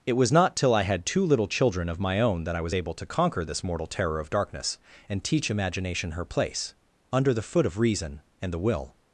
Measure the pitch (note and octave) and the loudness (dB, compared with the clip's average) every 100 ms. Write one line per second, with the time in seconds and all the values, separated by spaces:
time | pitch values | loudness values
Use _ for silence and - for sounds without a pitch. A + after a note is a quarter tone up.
0 | - B2 A#2+ D#3 F#3 - C3+ A2 F#2+ F#2 | 0 2 6 6 4 2 2 4 2 0
1 | - F#3 F#3 C3 G#2 - B2+ F2+ E2+ E2 | 0 0 4 4 2 2 2 2 -4 -2
2 | F#2+ G2 A#2+ F2 E2 E2+ E2 F#2 E2 D#2+ | 0 2 2 0 -2 -4 -2 -2 -4 -8
3 | D#2+ - F3 - D#2 D2 F#2+ E2 E2 - | -6 0 0 0 -4 -4 -4 -4 -4 -2
4 | F2+ D#2 D2+ G#2 G2 C#2 - - _ - | -2 -2 -2 -2 -2 -6 -8 -8 _ -20
5 | - G2 - D#3+ - G#2 F#2 F#2+ F#2 F2 | -6 -6 -2 -2 0 -2 -2 -2 -4 -4
6 | F2 D#2+ E2+ - G2+ - - _ _ _ | -6 -6 -4 -2 -2 -4 -10 _ _ _
7 | _ B2+ C3+ A2+ - F3 A#2+ F2+ A#2 G#2 | _ 0 2 0 0 0 0 2 2 2
8 | D#2+ C#2+ _ _ F#2+ E2+ G2+ F2 C2 _ | -4 -10 _ _ -6 -2 0 -2 -6 _
9 | _ | _